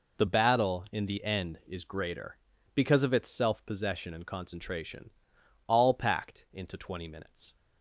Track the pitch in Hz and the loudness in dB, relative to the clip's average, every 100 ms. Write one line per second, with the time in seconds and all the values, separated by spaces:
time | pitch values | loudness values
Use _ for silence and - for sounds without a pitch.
0 | _ - 104 110 117 123 101 90 95 107 | _ 0 2 4 4 4 2 0 -4 -4
1 | 101 101 104 104 87 80 - 92 - 95 | -2 -2 -2 -2 -2 -8 -10 -12 -6 -4
2 | 87 85 50 - _ _ _ - 131 143 | -4 -6 -10 -16 _ _ _ 0 4 4
3 | 135 123 - - 117 - - 101 101 92 | 4 2 0 0 0 0 -6 -4 -4 -4
4 | 90 82 85 95 87 87 - 87 80 - | -8 -10 -8 -8 -8 -10 -6 -6 -6 -12
5 | - _ _ _ _ _ - 113 127 123 | -16 _ _ _ _ _ 2 6 6 4
6 | 117 85 - - _ 92 90 95 - 90 | 2 0 -2 -20 _ -14 -12 -10 -8 -8
7 | 82 80 - - - _ _ _ | -8 -12 -18 -18 -18 _ _ _